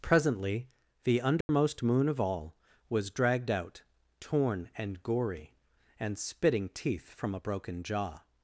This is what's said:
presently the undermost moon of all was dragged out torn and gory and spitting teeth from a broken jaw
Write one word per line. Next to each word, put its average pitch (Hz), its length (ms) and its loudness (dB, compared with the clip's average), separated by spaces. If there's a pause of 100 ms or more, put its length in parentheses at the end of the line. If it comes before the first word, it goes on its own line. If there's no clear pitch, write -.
presently 120 640 2 (360)
the 120 180 4
undermost 147 640 2
moon 127 260 4
of 139 100 -2
all 90 380 -2 (320)
was 104 220 0
dragged 123 400 2
out 92 320 -4 (360)
torn 120 560 0
and 101 280 -6
gory 113 500 -2 (460)
and 104 180 -2
spitting 110 520 0
teeth - 440 -4
from 101 220 -4
a 92 60 -6
broken 92 440 -6
jaw 101 400 -4 (200)